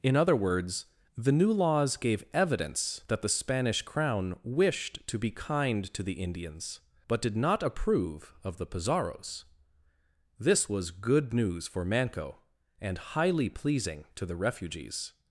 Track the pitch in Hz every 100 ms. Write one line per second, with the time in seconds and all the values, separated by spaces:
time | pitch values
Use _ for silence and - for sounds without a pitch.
0 | 131 139 170 135 95 90 90 95 - _
1 | _ - 123 147 202 214 170 151 139 -
2 | 120 104 - 151 185 131 76 76 - -
3 | - 110 101 - - 131 123 104 - 151
4 | 151 107 92 90 117 135 190 - - -
5 | - 110 110 - - 147 139 107 95 -
6 | 95 92 90 87 85 78 - - _ _
7 | - 117 120 107 147 214 147 - - 208
8 | 87 76 - - 95 87 87 90 90 170
9 | 92 - - - - - _ _ _ _
10 | _ _ _ - 120 202 - 101 85 90
11 | 107 147 135 117 107 85 - 92 90 117
12 | 127 92 73 - _ _ _ _ 101 90
13 | - 156 175 170 113 - 143 143 90 76
14 | - - 87 87 104 - 87 80 58 -
15 | - _ _